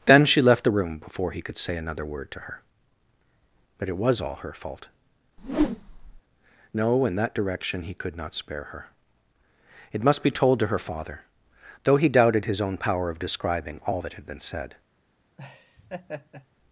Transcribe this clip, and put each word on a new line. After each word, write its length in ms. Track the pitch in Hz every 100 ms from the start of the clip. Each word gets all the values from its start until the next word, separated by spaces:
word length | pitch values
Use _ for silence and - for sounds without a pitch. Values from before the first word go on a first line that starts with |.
Then 200 | - 139
she 160 | 147 156
left 220 | 123 120
the 80 | 127
room 260 | 104 87 78
before 340 | - - 87
he 100 | 90
could 160 | - 82
say 200 | - 85
another 280 | 80 78
word 260 | 76 73 69
to 80 | -
her. 220 | - - _ _ _ _ _ _ _ _ _ _ _ _
But 120 | 92
it 80 | 90
was 240 | 117 120
all 140 | 69 69
her 160 | 78
fault. 340 | - 76 69 - _ _ _ _ - 220 277 - - - - - - _ _ _ _ _
No; 320 | 107 110 127 123
in 100 | 90
that 180 | 110
direction 500 | - 98 90 - 92
he 100 | 85
could 220 | 87 90 82
not 180 | 80
spare 300 | - - 76 73
her. 240 | 76 - _ _ _ _ _ _ _ _ - -
It 120 | 107
must 180 | 123 147
be 100 | 143
told 280 | - 131 123
to 80 | 104
her 100 | 98
father, 460 | - 80 78 73 _ _ _ _ - -
though 120 | - 139
he 120 | 156
doubted 380 | 123 117 110 104
his 160 | 95
own 160 | 98 92
power 320 | 113 90 87
of 100 | 82
describing 600 | 87 - 92 85 78 78 -
all 160 | 92
that 140 | 85
had 120 | - 73
been 140 | 73
said. 360 | - 85 65 - _ _ _ _ _ - 135 - _ _ _ 180 _ 147 _ - _ _ _